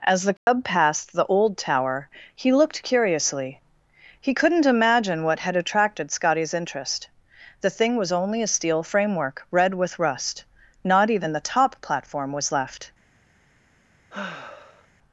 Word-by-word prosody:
As 185 0 +3
the 200 0 +2
Cub 240 +6 +1
passed 155 -3 +1
the 170 - +1
old 200 +1 +2
tower, 130 +1 -2 0.3
he 260 - +1
looked 305 +4 +3
curiously. 150 - 0 0.6
He 270 - -1
couldn't 325 +4 +3
imagine 225 -8 +4
what 160 0 +1
had 180 0 -4
attracted 180 -3 0
Scotty's 160 +1 0
interest. 170 0 -5 0.5
The 195 - +2
thing 225 +6 0
was 190 -5 -2
only 190 +6 -1
a 220 - -2
steel 165 -3 +1
framework, 165 -5 -2
red 180 +2 +3
with 180 -1 -3
rust. 155 -6 -2 0.4
Not 195 +4 +4
even 165 -8 -1
the 150 -1 -4
top 260 +1 +1
platform 140 -2 -5
was 145 +1 -2
left. 135 -3 -4
180 Hz, 140 wpm, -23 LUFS, 160-220 Hz, 0.6 s, imagine